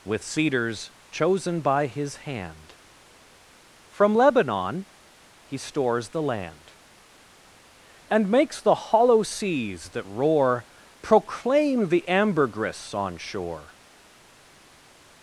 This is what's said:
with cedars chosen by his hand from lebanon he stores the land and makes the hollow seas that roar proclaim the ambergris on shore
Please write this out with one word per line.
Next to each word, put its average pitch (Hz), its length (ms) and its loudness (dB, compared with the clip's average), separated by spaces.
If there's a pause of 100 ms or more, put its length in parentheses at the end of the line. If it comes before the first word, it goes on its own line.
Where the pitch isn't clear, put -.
with 104 220 -4
cedars 123 680 -4 (180)
chosen 170 500 -2
by 143 280 0
his 143 300 -8
hand 87 580 -12 (1120)
from 208 260 2
lebanon 185 760 2 (520)
he - 140 -12
stores 120 540 -2
the 160 120 -6
land 92 520 -6 (1400)
and 208 200 2
makes 262 300 2
the - 320 2
hollow 226 300 6
seas 127 680 -6
that 117 140 -8
roar 123 640 0 (380)
proclaim 247 880 2
the 170 200 0
ambergris 147 840 0
on 95 220 -6
shore 82 600 -10 (1500)